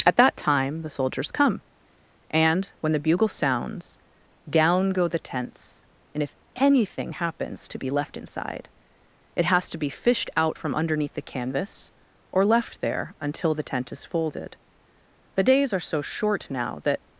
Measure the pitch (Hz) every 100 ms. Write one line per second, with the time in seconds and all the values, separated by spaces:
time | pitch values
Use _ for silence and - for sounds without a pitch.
0 | - 175 254 - - 143 135 160 160 -
1 | 131 127 147 - 285 - _ _ _ _
2 | _ _ _ 160 160 170 190 _ 156 156
3 | 156 175 214 - 143 123 - - - -
4 | _ _ _ _ - 156 160 180 190 185
5 | 175 160 - 127 123 - - - _ _
6 | _ 151 147 _ _ - 277 277 208 -
7 | 127 139 170 - - 95 - - 131 143
8 | 143 - - - - - - _ _ _
9 | _ _ _ - 165 180 - 165 147 -
10 | 240 240 - - 160 - 151 147 160 151
11 | 147 - - 135 123 139 196 - - _
12 | _ _ _ 185 202 233 - - 117 -
13 | 156 - 147 - 160 151 - 127 123 -
14 | - 165 160 - 80 - _ _ _ _
15 | _ _ _ - 196 269 277 185 - 151
16 | 143 - 214 202 - 135 120 151 147 135
17 | _